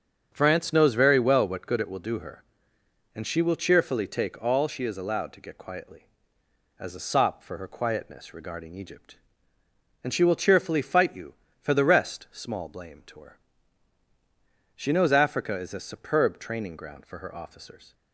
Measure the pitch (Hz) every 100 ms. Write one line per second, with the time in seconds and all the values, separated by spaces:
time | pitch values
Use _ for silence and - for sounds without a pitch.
0 | _ _ _ - 147 165 - 156 151 113
1 | 135 139 120 135 98 92 - 117 98 95
2 | 101 110 78 - _ _ _ _ _ _
3 | _ 110 110 165 170 165 - 175 - 123
4 | 98 - 110 - 117 131 151 - 120 95
5 | 92 107 80 - 98 - - 92 - 82
6 | _ _ _ _ _ _ _ _ 95 92
7 | - 139 113 - - 87 92 - 117 110
8 | - 69 - 82 85 85 82 90 87 -
9 | _ - _ _ _ _ _ _ _ _
10 | 131 - 175 165 - 185 - 160 131 180
11 | 185 92 78 _ _ _ - 139 139 170
12 | - - - - - 104 80 92 85 73
13 | - - 73 - _ _ _ _ _ _
14 | _ _ _ _ _ _ _ _ 135 170
15 | 170 139 147 135 - 98 90 95 - -
16 | - 151 120 - - 117 98 78 78 73
17 | _ 87 92 87 80 - - - - _
18 | _